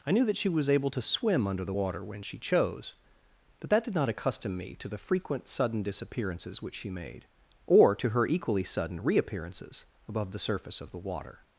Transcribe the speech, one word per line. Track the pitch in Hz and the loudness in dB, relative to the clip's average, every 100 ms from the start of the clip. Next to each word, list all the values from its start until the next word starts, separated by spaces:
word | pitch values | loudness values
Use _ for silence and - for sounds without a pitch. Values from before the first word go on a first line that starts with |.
I | - | 2
knew | 202 | 2
that | 233 196 | 2 0
she | 196 | 0
was | 160 139 | 2 4
able | 143 139 | 4 4
to | 127 | -2
swim | - - 226 165 98 | -2 0 2 2 2
under | 95 | 0
the | 92 | -2
water | 95 95 90 | 0 0 -2
when | 98 104 | -8 -10
she | 101 113 | -10 -10
chose, | - 180 98 - - - _ _ _ _ _ _ | 0 2 2 -2 -12 -16 _ _ _ _ _ _
but | 143 | 2
that | 214 | 2
did | 233 | 2
not | 180 131 | 0 0
accustom | - 139 - 107 92 | 0 -2 -2 -4 -4
me | 92 95 | -6 -10
to | 101 | -10
the | 101 | -10
frequent | - 185 - 135 - | 0 -2 0 -4 -4
sudden | - 120 113 | 0 0 0
disappearances | 101 - - - 101 87 - 95 | -2 -6 -6 -4 -4 -4 -8 -8
which | 104 | -10
she | - 101 | -8 -8
made, | 92 76 67 - _ _ _ - | -8 -8 -12 -18 _ _ _ 6
or | 180 131 101 | 8 10 6
to | 120 | 0
her | 117 110 | 2 2
equally | 175 - 101 | 2 2 0
sudden | 92 - 82 85 | 0 -4 -4 -2
reappearances | 117 208 - 98 85 - - - - _ - | 2 2 0 -6 -8 -10 -12 -14 -14 _ -6
above | 107 98 | -4 -4
the | 101 | -4
surface | - 98 - - | -2 -2 -4 -10
of | - | -10
the | 87 | -10
water. | 98 85 - - _ | -6 -8 -8 -16 _